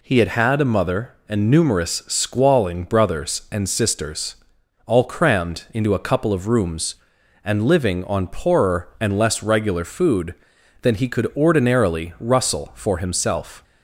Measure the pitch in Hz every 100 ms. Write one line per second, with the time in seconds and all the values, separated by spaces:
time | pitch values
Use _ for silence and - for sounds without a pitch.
0 | _ 131 98 - 117 143 135 107 87 90
1 | 120 _ - 104 104 151 160 92 85 -
2 | - - - 120 135 131 92 87 87 113
3 | 104 80 69 - - 104 95 - 113 -
4 | 76 78 - - _ _ _ _ - 117
5 | 117 - 165 101 85 82 - 113 107 92
6 | - 131 110 95 98 117 90 80 - -
7 | _ _ _ _ - 107 113 175 117 87
8 | 92 98 90 - 180 175 98 87 - -
9 | 107 98 110 - 104 110 107 85 85 -
10 | 180 101 85 - _ _ _ _ 123 104
11 | 127 - 110 - 160 160 120 127 98 82
12 | 85 - 113 127 - 76 - - 110 87
13 | 90 85 113 82 - - _ _